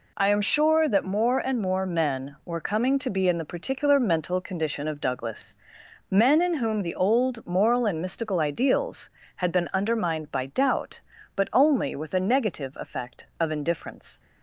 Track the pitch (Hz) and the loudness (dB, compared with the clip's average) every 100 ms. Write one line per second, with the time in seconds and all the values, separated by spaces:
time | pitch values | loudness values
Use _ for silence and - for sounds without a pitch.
0 | _ - 202 208 202 - 311 320 311 208 | _ -2 2 2 2 2 4 4 4 2
1 | 165 202 233 262 - 247 190 185 190 170 | 0 0 2 0 0 -2 0 0 0 0
2 | 156 131 135 143 - 165 - 214 247 277 | 0 0 -6 -12 -8 -6 -2 0 2 0
3 | 247 190 185 170 156 175 - - 285 285 | 0 0 2 0 -4 -6 -6 -2 2 4
4 | 226 165 156 180 - 180 156 - 151 143 | 4 0 0 -4 -2 -4 -2 -2 -6 -2
5 | 131 127 117 - - - - - - - | -4 -2 -4 -2 -2 -4 -20 -20 -20 -20
6 | _ 190 240 311 359 311 226 220 170 - | _ 2 4 4 2 0 0 -2 -2 0
7 | 190 233 254 233 - 180 220 247 233 160 | 2 2 2 -4 -2 2 2 2 0 -2
8 | 180 - 226 185 151 147 269 175 92 - | -4 -4 -2 0 0 0 2 2 0 -4
9 | - _ - - 180 175 175 190 202 233 | -6 _ -20 -4 0 0 0 -2 0 0
10 | 180 160 151 131 131 - 269 - - - | 0 -2 -4 -6 -4 0 0 0 -4 -16
11 | _ - - - 196 247 302 262 143 139 | _ -20 -8 -4 0 4 4 2 0 -4
12 | 151 185 185 262 226 - 135 - - 139 | -2 -2 2 0 0 -4 -8 -8 -8 -6
13 | 123 - - _ 160 151 143 - - - | -8 -12 -20 _ -2 0 -2 -2 -6 -6
14 | - - _ _ | -6 -6 _ _